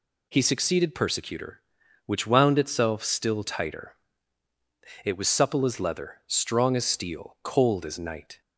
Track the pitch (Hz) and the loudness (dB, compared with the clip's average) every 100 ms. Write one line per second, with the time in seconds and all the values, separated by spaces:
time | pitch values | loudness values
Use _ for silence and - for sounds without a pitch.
0 | _ _ _ 139 123 135 - 180 170 - | _ _ _ 0 2 0 2 2 2 0
1 | 95 - - 80 80 - _ _ _ _ | -2 -2 -8 -10 -12 -16 _ _ _ _
2 | - 101 110 123 143 143 139 - 113 107 | -4 -4 4 6 6 4 0 0 0 0
3 | - - 113 107 101 - 82 - - _ | -4 -4 -2 -2 -4 -6 -6 -8 -16 _
4 | _ _ _ _ _ _ _ _ - - | _ _ _ _ _ _ _ _ -20 -8
5 | 104 92 95 - 139 147 131 110 90 78 | -6 -2 -2 2 2 2 -2 0 -4 -4
6 | 71 - _ - - 117 127 127 - - | -10 -16 _ -4 0 2 2 2 -2 -4
7 | 90 82 - _ - - 123 98 80 82 | -6 -8 -12 _ 0 4 4 2 -4 -8
8 | 85 78 _ - _ | -8 -10 _ -20 _